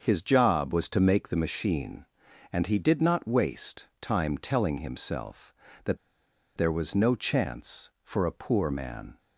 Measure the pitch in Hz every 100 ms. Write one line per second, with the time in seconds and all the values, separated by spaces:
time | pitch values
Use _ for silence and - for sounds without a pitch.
0 | - 92 - 131 117 82 69 85 - 98
1 | 95 101 - 85 80 - 107 78 53 -
2 | - _ _ - - 87 90 101 85 156
3 | 165 170 - 123 80 - - - - _
4 | - 104 76 73 - 131 95 71 73 64
5 | - 69 53 - - _ - - - -
6 | _ _ _ _ _ - 82 80 80 101
7 | 113 127 - 143 85 58 - - - _
8 | - 107 87 - - 113 80 69 64 57
9 | 53 58 _